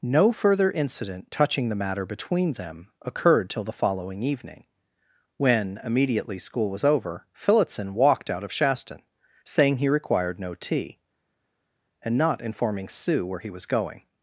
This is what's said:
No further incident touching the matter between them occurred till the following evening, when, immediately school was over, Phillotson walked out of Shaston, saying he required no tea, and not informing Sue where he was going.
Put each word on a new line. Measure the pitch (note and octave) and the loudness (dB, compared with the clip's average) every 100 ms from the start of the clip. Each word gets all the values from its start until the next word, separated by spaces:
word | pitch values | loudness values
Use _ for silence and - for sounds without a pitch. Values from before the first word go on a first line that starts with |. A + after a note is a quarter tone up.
No | B2 C#3 G#3 | 2 4 4
further | A3+ G3+ G3 F#3+ | 4 2 4 2
incident | F3 C#3+ - G2+ F#2 - | 0 -2 -4 -6 -8 -10
touching | - D3 - A#2+ | 0 2 2 0
the | |
matter | G2+ G2 F#2+ G2 | -2 -2 -4 -6
between | G#2 - F3+ F3+ | -8 -4 0 0
them | A#2+ F2 D#2+ F#2+ _ | -2 -8 -12 -18 _
occurred | - - F3 C#3 F#2+ | -10 2 4 4 2
till | - | -6
the | G#2 | -6
following | - G2+ F#2+ F#2 F#2+ | -2 -2 -2 -6 -4
evening, | B2 C3+ E2+ D#2+ _ _ _ _ _ _ _ _ | -4 -4 -8 -18 _ _ _ _ _ _ _ _
when, | C3+ A#2 G2 G2+ | 2 2 0 -6
immediately | A#2+ A#2+ C3+ A2 - G2+ | 0 2 2 0 -2 -8
school | - B2+ G#2 | -6 -2 -2
was | G2 | 2
over, | C#3+ D3 F#2+ E2+ _ | 2 2 -2 -10 _
Phillotson | _ - A3 F3+ - G2 | _ 4 4 4 -2 -4
walked | G2 C#3 C3+ - | 4 4 4 -2
out | F#2 | -6
of | G2 | -4
Shaston, | - C#3+ B2+ - D#2+ _ _ _ _ | 0 0 0 -6 -16 _ _ _ _
saying | - - C#3 C3 | -4 2 4 4
he | C#3 | 2
required | D3 - G2+ F2+ F#2 | 0 2 0 0 -4
no | F#2 | -8
tea, | F2 - D#3 F2 - _ _ _ _ _ _ _ _ _ _ | -6 -2 -2 -4 -12 _ _ _ _ _ _ _ _ _ _
and | A#2+ A#2+ | -2 2
not | D#3+ C3+ | 2 0
informing | A#2 A2 A2+ G2+ F#2+ | -6 -2 -2 -2 -6
Sue | - - D3 F2+ | -4 -2 -2 -2
where | F#2 | -6
he | G#2+ | -8
was | F#2 | -10
going. | - A#2+ F2 D#2+ _ _ | -2 -2 -2 -10 _ _